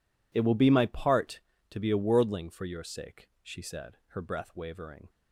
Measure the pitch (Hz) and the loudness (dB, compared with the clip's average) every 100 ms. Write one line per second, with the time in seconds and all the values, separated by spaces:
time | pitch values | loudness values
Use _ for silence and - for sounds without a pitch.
0 | _ _ _ 113 113 113 135 135 120 - | _ _ _ 0 2 6 6 6 4 -2
1 | 143 127 - - _ _ _ 104 107 104 | 2 2 0 -14 _ _ _ -6 0 0
2 | 101 120 117 98 82 - 95 85 80 - | 4 4 4 -2 -8 -10 -10 -10 -10 -12
3 | - - _ _ - - - 82 62 _ | -14 -18 _ _ -16 -14 -12 -12 -14 _
4 | _ 101 85 85 - 92 82 85 80 73 | _ -12 -6 -8 -8 -12 -12 -12 -14 -16
5 | - _ _ | -20 _ _